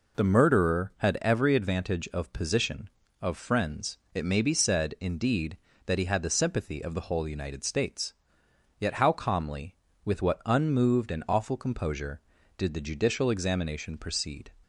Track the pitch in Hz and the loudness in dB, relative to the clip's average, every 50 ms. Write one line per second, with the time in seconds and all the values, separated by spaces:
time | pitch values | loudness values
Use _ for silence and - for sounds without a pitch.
0 | _ _ _ - 104 95 95 113 143 165 143 101 87 82 82 87 92 104 _ _ | _ _ _ 2 4 6 6 6 8 8 6 6 4 4 2 0 -2 -6 _ _
1 | - 104 87 - - 110 117 113 131 143 139 127 98 95 92 92 90 - 98 87 | 0 0 0 2 2 0 2 2 4 2 2 2 2 2 0 0 0 -2 -4 -4
2 | 82 - - 87 85 - - - 87 78 92 117 - - - - 104 - _ _ | -4 -4 -4 -6 -6 -4 -4 -4 -2 2 2 2 2 0 -4 -10 -12 -16 _ _
3 | _ _ _ _ - 92 82 - - - 123 120 95 76 76 - 101 - - _ | _ _ _ _ -4 -4 -4 -6 -4 0 0 0 0 -2 -4 -8 -8 -10 -10 _
4 | _ _ _ 95 78 90 95 104 110 143 165 - - - 98 85 78 76 - _ | _ _ _ -4 0 2 2 2 2 2 0 0 2 2 2 2 0 -2 -4 _
5 | 95 92 87 80 120 127 123 90 78 80 - _ _ _ _ _ _ - 92 90 | -6 -6 -4 -2 0 0 0 0 -2 -4 -6 _ _ _ _ _ _ -2 0 0
6 | 92 90 101 92 82 - - - 160 170 - 117 - - 80 71 - 85 80 90 | 0 0 0 0 0 -2 0 0 0 0 0 -4 -4 -4 -8 -6 -6 -4 -6 -6
7 | - - 90 82 78 78 76 73 71 71 69 67 - - - 139 131 - _ - | -4 -2 -2 -2 -2 -4 -6 -6 -8 -8 -8 -8 -8 -4 -2 -2 -4 -4 _ -8
8 | - - _ _ _ _ _ _ _ _ _ _ _ _ _ _ 101 104 - - | -10 -10 _ _ _ _ _ _ _ _ _ _ _ _ _ _ -4 -4 0 4
9 | 131 151 160 - - 123 101 87 78 73 73 71 71 90 _ _ _ _ _ _ | 2 2 2 2 0 0 0 0 0 -2 -6 -8 -8 -10 _ _ _ _ _ _
10 | _ 104 98 - 98 90 85 - - 117 117 139 156 156 143 127 123 123 123 123 | _ -2 -2 2 2 2 2 2 2 2 2 2 4 2 4 4 6 6 4 4
11 | 110 - 85 80 - - 95 110 110 - 135 - - 131 120 - 92 78 76 69 | 2 -2 -6 -6 -2 0 0 0 0 -2 -6 -4 -4 -4 -4 -2 -2 -2 -2 -2
12 | 71 71 71 - _ _ _ _ _ _ _ - 98 87 76 82 71 78 80 71 | -4 -8 -8 -10 _ _ _ _ _ _ _ -2 -2 -2 -2 -4 -4 -6 -2 0
13 | 107 120 - - 131 127 113 92 87 92 92 92 85 78 76 73 - - 80 73 | 0 0 2 2 0 0 0 0 0 0 0 0 -2 -2 -4 -6 -8 -10 -10 -10
14 | - 82 - - - 78 71 67 - - - - - | -8 -6 -6 -6 -6 -6 -10 -12 -14 -20 -20 -20 -20